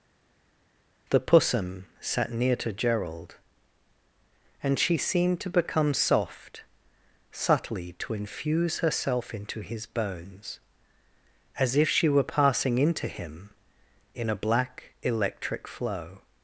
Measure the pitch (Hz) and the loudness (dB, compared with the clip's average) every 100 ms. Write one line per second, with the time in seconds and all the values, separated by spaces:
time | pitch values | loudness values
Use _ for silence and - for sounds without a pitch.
0 | _ _ _ _ _ _ _ _ _ _ | _ _ _ _ _ _ _ _ _ _
1 | _ 131 - 170 - 113 92 92 92 _ | _ 2 8 6 6 -2 -2 -8 -14 _
2 | - - 117 117 127 123 117 101 120 113 | -6 -2 -2 0 0 0 -2 -2 0 0
3 | 87 82 - - _ _ _ _ _ _ | -2 -6 -12 -18 _ _ _ _ _ _
4 | _ _ _ _ _ _ 139 139 - 170 | _ _ _ _ _ _ -2 0 2 0
5 | - 175 180 180 180 175 - 160 147 135 | 0 2 2 0 2 0 2 2 2 0
6 | - 123 101 - - - - _ _ _ | 2 2 0 -10 -20 -20 -20 _ _ _
7 | _ _ _ - - 143 - 104 87 - | _ _ _ -6 2 2 2 -6 -6 -10
8 | - 107 104 - 147 160 170 - 160 - | -6 -4 -6 -6 -2 0 0 0 -2 0
9 | - 123 - 104 107 117 92 113 - 117 | -2 -2 -2 -8 -8 -8 -6 -8 -4 -2
10 | 104 87 92 98 - - _ _ _ _ | -2 -4 -10 -14 -14 -16 _ _ _ _
11 | _ _ _ _ _ - 131 135 151 - | _ _ _ _ _ -2 2 2 2 2
12 | 156 143 131 - 139 123 131 120 151 165 | 4 4 2 4 4 4 0 2 2 2
13 | 117 - 82 80 101 - _ _ _ _ | -4 -6 -10 -10 -16 -20 _ _ _ _
14 | _ - 113 104 107 117 127 - - _ | _ -4 -2 0 2 2 0 -8 -20 _
15 | 127 113 101 - - 120 - - 120 95 | -2 2 0 -2 -6 -6 -8 -6 -4 -4
16 | 80 98 _ _ | -8 -16 _ _